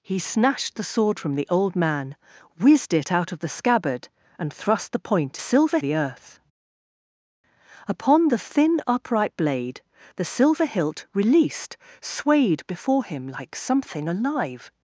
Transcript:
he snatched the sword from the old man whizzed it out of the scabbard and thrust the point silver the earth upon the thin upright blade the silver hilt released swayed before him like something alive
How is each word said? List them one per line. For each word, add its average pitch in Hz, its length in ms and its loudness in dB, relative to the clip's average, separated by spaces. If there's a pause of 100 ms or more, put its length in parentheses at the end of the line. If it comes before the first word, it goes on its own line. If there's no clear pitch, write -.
he 190 180 -4
snatched - 560 0
the 220 80 -8
sword 208 360 -2
from 143 160 -4
the 143 140 -2
old 185 260 0
man 147 400 -2 (440)
whizzed 262 340 4
it 156 180 0
out 175 200 0
of 165 80 -10
the 165 100 -6
scabbard 175 600 -2 (300)
and 151 140 -4
thrust - 400 -2
the - 60 -4
point 156 420 -2
silver 302 420 2
the 143 160 -2
earth 143 460 -6 (1500)
upon 302 400 4
the 254 100 2
thin 311 500 2
upright 240 480 -2
blade 131 460 -4 (340)
the 180 80 -4
silver 302 420 2
hilt 156 480 -4
released 220 640 2 (240)
swayed 269 680 0
before 262 360 0
him 135 240 -8
like - 280 -12
something 254 520 -2
alive 185 600 -4 (200)